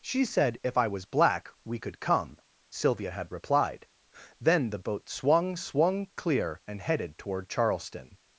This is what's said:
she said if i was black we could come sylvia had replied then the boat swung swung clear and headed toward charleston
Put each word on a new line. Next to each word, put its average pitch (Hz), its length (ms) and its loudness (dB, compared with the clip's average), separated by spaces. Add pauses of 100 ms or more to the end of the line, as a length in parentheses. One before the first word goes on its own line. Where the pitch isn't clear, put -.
she 262 220 0
said 131 380 2
if 127 160 2
i 117 80 4
was 98 180 -4
black 127 480 2 (100)
we 113 140 -6
could 113 220 -8
come 98 400 0 (300)
sylvia 107 400 0
had 90 200 -8
replied 90 560 -2 (540)
then 139 300 2
the 98 80 -4
boat 104 320 -4
swung 170 480 2
swung 190 580 0
clear 98 500 0
and 104 140 -8
headed 120 380 -2
toward 95 320 -6
charleston 92 680 -2 (220)